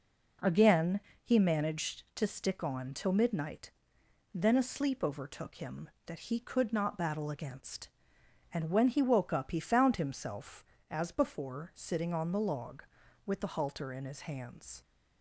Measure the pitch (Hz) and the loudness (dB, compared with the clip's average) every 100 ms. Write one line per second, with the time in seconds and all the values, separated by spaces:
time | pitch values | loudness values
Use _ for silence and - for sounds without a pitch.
0 | _ _ _ _ 190 170 220 165 170 202 | _ _ _ _ 2 8 8 8 2 -2
1 | - _ - 226 185 156 156 156 - - | -4 _ 2 6 6 4 0 -2 -6 -8
2 | _ - 208 - - 190 156 131 131 139 | _ -4 -4 -2 -4 -2 -4 -4 -6 -4
3 | 196 196 240 196 151 - - _ _ _ | 0 4 4 2 -4 -10 -18 _ _ _
4 | _ _ _ 180 208 254 247 - 277 254 | _ _ _ 0 4 4 2 -2 -2 0
5 | 151 147 139 - 156 - 131 - 156 _ | -2 -2 -10 -8 -12 -8 -10 -8 -12 _
6 | - 165 - 233 - 254 226 214 202 - | -14 -12 -4 -6 -2 0 0 0 -2 -2
7 | 170 151 151 147 143 127 - - - _ | -4 -2 -6 -6 -8 -10 -14 -14 -16 _
8 | _ _ _ _ _ 170 160 196 254 285 | _ _ _ _ _ -4 2 4 4 4
9 | 254 226 - 151 - 165 - 233 269 226 | 4 4 2 -4 -2 -6 2 4 6 4
10 | 143 - 123 104 - - _ _ _ 156 | -2 -4 -8 -8 -12 -20 _ _ _ -4
11 | 170 - 285 - 139 127 170 - - 170 | -2 0 0 -2 -8 -8 -12 -16 -6 -4
12 | 170 170 165 196 214 135 123 135 - _ | -2 -2 -2 -2 -2 -4 -6 -16 -20 _
13 | - _ - 196 190 - 139 - 139 131 | -20 _ -6 -4 -4 -4 -4 -4 -8 -6
14 | 135 143 - 139 123 - - - _ _ | -8 -10 -8 -8 -10 -14 -18 -18 _ _
15 | _ _ | _ _